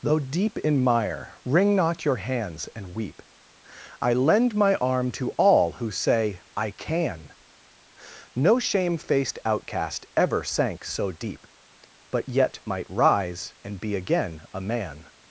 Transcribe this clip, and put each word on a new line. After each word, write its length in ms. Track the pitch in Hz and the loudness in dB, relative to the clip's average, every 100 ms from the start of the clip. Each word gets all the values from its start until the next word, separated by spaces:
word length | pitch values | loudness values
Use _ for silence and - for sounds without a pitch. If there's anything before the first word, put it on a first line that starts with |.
Though 160 | 117 156 | 2 2
deep 380 | 131 160 208 - | 2 0 0 0
in 260 | 156 143 | 0 4
mire, 560 | 127 120 101 73 - - | 4 2 0 -4 -8 -10
wring 300 | 123 147 202 | 2 4 4
not 300 | 202 165 170 | 4 2 0
your 100 | 156 | 0
hands 520 | 123 113 127 98 82 - | 0 -2 -2 -4 -6 -10
and 260 | - 95 | -10 -8
weep; 260 | 92 95 - - - - - - - - - | -6 -6 -8 -20 -20 -20 -20 -20 -20 -20 -2
I 120 | 123 | 0
lend 420 | 123 139 208 247 | 4 4 4 4
my 180 | 214 202 196 | 4 2 4
arm 340 | 131 127 127 | 2 0 0
to 180 | - 123 - | -2 -4 2
all 360 | 196 135 85 | 6 6 4
who 180 | - 113 | 0 -6
say 500 | - - 117 110 95 - - | -2 0 2 0 -4 -10 -6
"I 140 | 110 | -4
can!" 640 | - - 165 147 80 78 - - _ _ _ _ - - - - | -6 -4 -2 -2 -4 -14 -20 -20 _ _ _ _ -20 -20 -20 -8
No 240 | 127 151 247 | 2 4 4
shame 400 | - 196 180 170 | 2 0 0 -2
faced 400 | - 139 135 - | 2 0 0 -4
outcast 640 | 110 107 - 95 82 - - - | -2 -2 -2 -4 -4 -6 -4 0
ever 260 | 170 101 | 2 0
sank 420 | 78 - 123 85 | -2 -2 -2 -2
so 260 | - - 98 | -8 -4 -4
deep, 340 | 90 110 - - - - - - - - | -4 -8 -10 -16 -20 -20 -20 -20 -20 -4
But 180 | 120 - | -4 0
yet 340 | 123 - - | 2 0 0
might 240 | - 95 - | -6 -6 -4
rise 640 | 98 151 107 90 87 - - | 2 4 4 0 -6 -12 -14
and 160 | 104 98 | -12 -8
be 160 | 110 | -4
again 520 | 98 92 170 98 80 - | -4 0 -2 -2 -8 -10
a 100 | 95 | -8
man 500 | 95 117 90 78 78 - _ | -4 -4 -6 -10 -18 -20 _